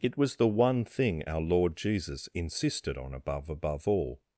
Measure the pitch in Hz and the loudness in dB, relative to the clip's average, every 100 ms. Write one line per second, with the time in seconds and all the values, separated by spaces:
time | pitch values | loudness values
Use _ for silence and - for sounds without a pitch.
0 | 127 143 139 - 117 107 123 127 113 - | -2 0 -2 4 2 6 4 2 -2 0
1 | 120 80 76 80 80 90 90 80 104 104 | 0 0 -2 -2 2 4 4 0 -2 -2
2 | 78 69 - 87 82 - 151 - - 67 | -2 -10 -8 -6 -6 -2 -2 -2 -6 -6
3 | 65 65 76 71 73 73 78 73 - 101 | -8 -8 -6 -6 -6 -4 -4 -2 0 0
4 | 67 60 _ | 0 -6 _